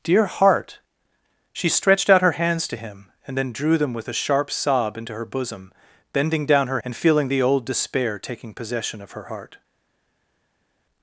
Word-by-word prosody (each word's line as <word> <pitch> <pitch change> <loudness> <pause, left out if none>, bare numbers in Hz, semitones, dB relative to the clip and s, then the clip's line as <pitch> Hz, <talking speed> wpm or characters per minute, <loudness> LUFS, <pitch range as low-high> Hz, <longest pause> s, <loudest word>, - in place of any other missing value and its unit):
"Dear 185 +7 +4
heart!" 195 +1 +2 0.7
She - - -1
stretched 195 0 +4
out 185 -2 +8
her 180 -2 +5
hands 170 +1 -1
to - - -7
him, 100 -3 -14 0.2
and 135 -1 -8
then 130 -2 -2
drew 155 +7 +1
them 145 -5 -1
with 115 0 -8
a 120 - -6
sharp 140 +4 0
sob 120 -6 0
into 115 0 -9
her 115 +2 -7
bosom, 115 -7 -7 0.4
bending 150 +1 -1
down 140 -3 +4
her 130 +1 -2
and 125 -1 -7
feeling 150 0 +3
the 135 0 0
old 130 0 +2
despair 125 -3 -2
taking 115 +1 -10
possession 115 -2 -6
of 100 - -16
her - - -11
heart. - - -12
135 Hz, 180 wpm, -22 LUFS, 115-155 Hz, 0.7 s, out